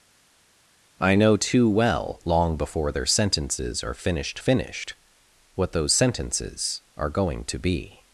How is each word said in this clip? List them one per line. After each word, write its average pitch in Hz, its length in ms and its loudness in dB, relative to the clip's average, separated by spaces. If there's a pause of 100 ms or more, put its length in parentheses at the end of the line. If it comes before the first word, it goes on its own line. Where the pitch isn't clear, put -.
(1000)
I 95 160 4
know 107 220 6
too 120 320 4
well, 107 560 0
long 85 320 2
before 73 340 -2
their 67 140 -4
sentences 71 760 -2
are 60 100 -8
finished - 460 -4
finished, - 580 -4 (640)
what 92 160 -2
those 76 200 0
sentences - 920 -2 (140)
are - 120 -4
going 76 360 -2
to - 140 -8
be. 87 420 -4 (120)